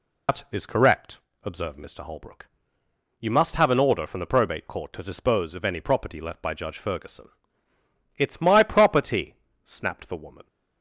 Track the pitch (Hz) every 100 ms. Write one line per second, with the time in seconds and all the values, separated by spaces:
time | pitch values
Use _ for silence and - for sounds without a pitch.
0 | _ _ - - - 104 - 110 127 -
1 | - - _ _ 104 85 82 73 76 -
2 | 78 78 - - - _ _ _ _ _
3 | _ _ 113 123 165 - 151 127 139 101
4 | 76 92 87 127 101 80 - 98 76 -
5 | 90 90 127 110 82 87 98 87 - 135
6 | - 76 80 80 80 78 80 - 107 87
7 | - - - _ _ _ _ _ _ _
8 | _ - 139 - 165 208 208 - 214 151
9 | - 104 73 _ _ _ - - 98 -
10 | - 87 73 64 - _ _ _